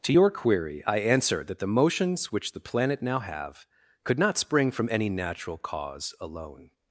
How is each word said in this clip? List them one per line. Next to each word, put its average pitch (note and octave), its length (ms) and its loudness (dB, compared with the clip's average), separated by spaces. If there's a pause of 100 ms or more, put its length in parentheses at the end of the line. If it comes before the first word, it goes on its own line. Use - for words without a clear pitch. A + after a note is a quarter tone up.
"To C#3 100 0
your F#3 200 8
query E2 540 0
I G#2+ 140 2
answer G#2+ 440 2
that F2+ 160 -10
the G2 80 -4
motions E3+ 600 0
which - 280 -6
the - 80 -14
planet C3 420 -2
now B2+ 160 -2
have D2+ 480 -10 (380)
could B2 140 0
not G3 200 2
spring C#3 320 2
from A2+ 200 -2
any A2 180 0
natural F2 500 -4
cause D2 640 -8
alone.... D#2 500 -12 (200)